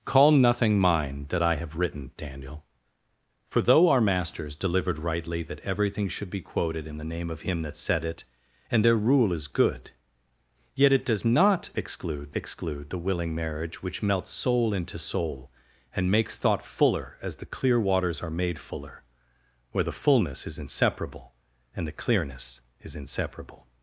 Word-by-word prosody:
Call 140 Hz, +3 st, +7 dB
nothing 120 Hz, -6 st, +5 dB
mine 75 Hz, -6 st, +1 dB
that 85 Hz, 0 st, 0 dB
I 85 Hz, -1 st, +3 dB
have 80 Hz, 0 st, -8 dB
written, 75 Hz, -6 st, -3 dB
Daniel; 70 Hz, +1 st, -10 dB, 0.8 s
for -, -, +1 dB
though 175 Hz, +3 st, +7 dB
our 135 Hz, -6 st, +5 dB
masters 85 Hz, -7 st, -1 dB
delivered 90 Hz, 0 st, 0 dB
rightly 85 Hz, +1 st, -3 dB
that -, -, -9 dB
everything 100 Hz, +1 st, -1 dB
should 95 Hz, 0 st, -6 dB
be 100 Hz, -, -4 dB
quoted 80 Hz, -2 st, -3 dB
in 75 Hz, -1 st, -8 dB
the 75 Hz, -, -8 dB
name 85 Hz, +2 st, -5 dB
of 80 Hz, -1 st, -7 dB
him 90 Hz, -2 st, -2 dB
that 75 Hz, -2 st, -5 dB
said 80 Hz, -, +1 dB
it, 80 Hz, 0 st, -5 dB, 0.5 s
and 115 Hz, -3 st, +4 dB
their 115 Hz, 0 st, +6 dB
rule 115 Hz, 0 st, +4 dB
is 80 Hz, -4 st, -3 dB
good, 70 Hz, -, 0 dB, 0.8 s
yet 140 Hz, +1 st, +5 dB
it 135 Hz, -, +3 dB
does 110 Hz, -5 st, 0 dB
not 180 Hz, -, +4 dB
exclude 70 Hz, -3 st, -3 dB
exclude 75 Hz, -2 st, -5 dB
the 90 Hz, -, -4 dB
willing 85 Hz, -2 st, -2 dB
marriage 80 Hz, 0 st, -4 dB
which 95 Hz, +3 st, -5 dB
melts 100 Hz, 0 st, 0 dB
soul 120 Hz, -2 st, +2 dB
into 90 Hz, -4 st, -3 dB
soul, 70 Hz, -6 st, -2 dB, 0.5 s
and 90 Hz, 0 st, 0 dB
makes 110 Hz, +2 st, +2 dB
thought -, -, +1 dB
fuller -, -, 0 dB
as -, -, -6 dB
the -, -, -10 dB
clear 125 Hz, -2 st, +1 dB
waters 95 Hz, -5 st, +1 dB
are 85 Hz, -, -5 dB
made 85 Hz, -1 st, -2 dB
fuller, -, -, -10 dB, 0.7 s
where -, -, 0 dB
the -, -, -3 dB
fullness -, -, +2 dB
is -, -, -6 dB
inseparable -, -, 0 dB, 0.4 s
and 80 Hz, -, -4 dB
the 75 Hz, -, -7 dB
clearness 70 Hz, -, -1 dB, 0.2 s
is -, -, -9 dB
inseparable. 70 Hz, -3 st, -5 dB
85 Hz, 170 wpm, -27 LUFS, 80-105 Hz, 0.8 s, Call